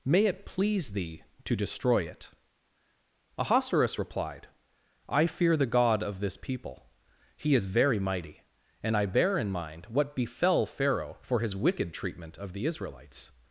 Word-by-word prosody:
May 180 Hz, +10 st, +5 dB
it 195 Hz, -1 st, -1 dB
please 195 Hz, -, 0 dB
thee 80 Hz, -5 st, -5 dB, 0.2 s
to -, -, 0 dB
destroy -, -, +1 dB
it." -, -, -10 dB, 1.1 s
Ahasuerus -, -, +3 dB
replied: -, -, -5 dB, 0.6 s
"I 155 Hz, +3 st, +4 dB
fear 170 Hz, -1 st, +3 dB
the 135 Hz, -5 st, +1 dB
God 115 Hz, -3 st, +4 dB
of 100 Hz, -1 st, -5 dB
this 100 Hz, -2 st, -1 dB
people; 130 Hz, -3 st, -8 dB, 0.4 s
He 150 Hz, -3 st, +3 dB
is 120 Hz, -, +4 dB
very 115 Hz, +4 st, +3 dB
mighty, 95 Hz, -5 st, -4 dB, 0.4 s
and 110 Hz, 0 st, 0 dB
I 105 Hz, -1 st, +3 dB
bear 190 Hz, -, +3 dB
in 105 Hz, -, -1 dB
mind 85 Hz, -3 st, -6 dB
what 145 Hz, +4 st, 0 dB
befell 170 Hz, +9 st, +2 dB
Pharaoh 140 Hz, -1 st, -1 dB
for 120 Hz, -2 st, 0 dB
his 105 Hz, -4 st, -1 dB
wicked 140 Hz, -, 0 dB
treatment 80 Hz, -1 st, -7 dB
of 100 Hz, -2 st, -9 dB
the 100 Hz, +9 st, -3 dB
Israelites." 70 Hz, -, -5 dB
115 Hz, 155 wpm, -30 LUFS, 95-150 Hz, 1.1 s, May